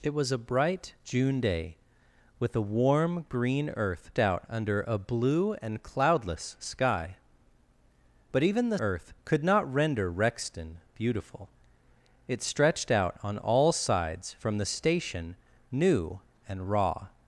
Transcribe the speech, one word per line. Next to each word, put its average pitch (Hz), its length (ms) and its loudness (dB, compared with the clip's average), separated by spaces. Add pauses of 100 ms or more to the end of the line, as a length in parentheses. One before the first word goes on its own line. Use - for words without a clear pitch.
It 147 120 -2
was 139 160 0
a 135 60 0
bright 135 560 0 (120)
June 131 360 2
day 82 340 0 (640)
with 120 160 -2
a 117 60 2
warm 143 680 2
green 131 460 0
earth 95 420 -2
out 101 300 2
under 104 360 -2
a 113 120 -2
blue 131 640 0
and 110 220 -6
cloudless 135 800 -2
sky. 92 560 -2 (1120)
But 135 140 2
even 233 240 2
the 208 100 0
earth 98 340 -2 (120)
could 156 200 0
not 190 280 2
render 131 380 2
Rexton 85 680 -2 (180)
beautiful. 107 520 -4 (800)
It 127 160 -4
stretched - 480 2
out 104 320 2
on 104 160 -4
all 135 320 4
sides 90 680 -2
from 107 200 -2
the 104 80 0
station 92 720 -2 (340)
new 123 480 2 (300)
and 92 200 -6
raw. 95 400 0 (180)